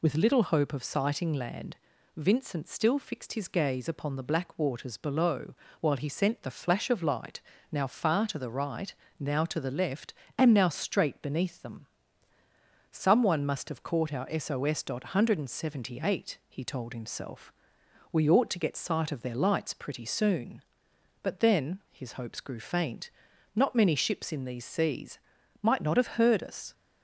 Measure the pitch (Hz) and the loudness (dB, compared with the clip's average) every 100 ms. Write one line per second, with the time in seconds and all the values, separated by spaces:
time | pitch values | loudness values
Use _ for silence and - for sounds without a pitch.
0 | 156 151 214 269 196 156 143 135 - 147 | 2 4 4 4 4 2 2 -2 -4 0
1 | 143 143 165 147 120 - - - _ _ | 0 0 -2 -2 -4 -8 -10 -14 _ _
2 | _ - 151 247 - 170 - - 220 277 | _ -2 2 2 0 -8 -8 0 2 2
3 | - - - 226 190 185 147 131 123 156 | -4 -10 -6 -6 -2 0 0 0 -4 -6
4 | 147 135 127 160 185 - 147 120 127 - | -6 -4 0 -2 -2 -2 0 0 -8 -6
5 | 151 143 170 127 - - - - 156 135 | -2 0 0 0 -8 -14 -20 -2 0 0
6 | 143 - 202 233 135 - - 190 - 214 | -2 2 2 2 -8 -4 0 2 2 0
7 | 165 120 - - - - _ 147 135 - | 0 -2 -6 -14 -18 -20 _ -4 -4 0
8 | 160 175 220 147 127 123 143 117 202 - | 2 2 0 -4 -4 -4 -4 -4 -8 -12
9 | _ _ 139 147 160 165 131 143 175 135 | _ _ -2 0 0 -2 -2 -2 -2 -4
10 | - - - - 247 208 180 - - 214 | -12 -20 -10 4 6 8 6 2 -2 2
11 | 151 - 143 147 185 - 120 104 147 _ | 2 0 -2 0 -2 -4 -12 -12 -16 _
12 | _ _ _ _ _ _ _ _ _ - | _ _ _ _ _ _ _ _ _ -2
13 | 190 233 226 151 143 139 - 135 - 170 | 4 6 6 2 0 -2 -6 -10 -2 0
14 | 156 139 - 156 - 135 143 151 - 120 | 0 -4 -4 -6 -4 -2 0 -2 -4 -8
15 | - 190 226 180 135 - 156 139 120 120 | -2 2 2 2 -2 -6 -6 -6 -8 -4
16 | 175 180 - - _ - 127 131 117 117 | -2 -2 -6 -18 _ -10 -6 -6 -6 -8
17 | 110 - - - - _ _ _ _ _ | -8 -8 -8 -10 -16 _ _ _ _ _
18 | _ 165 151 190 233 175 160 - - 160 | _ 2 6 6 4 -2 -4 -4 -2 0
19 | 156 131 127 120 190 165 - - - - | 0 -4 -4 0 2 0 -2 -10 -10 -8
20 | 113 - 214 165 117 113 _ _ _ _ | -8 0 0 0 -4 -14 _ _ _ _
21 | _ _ 196 190 226 185 131 190 _ _ | _ _ -6 2 4 4 0 -6 _ _
22 | 123 - 120 - - 117 - 175 151 - | -12 -8 -8 -10 -10 -10 -4 -2 -2 -6
23 | - _ _ _ _ 214 277 240 202 147 | -14 _ _ _ _ 0 2 4 4 4
24 | - 208 - 147 131 123 - - 160 127 | 0 -2 -4 -6 -4 -8 -6 0 0 0
25 | - - _ _ _ _ 214 - 151 175 | -8 -16 _ _ _ _ 0 2 2 2
26 | 247 - 226 220 - - - _ _ _ | 2 4 4 4 -2 -12 -14 _ _ _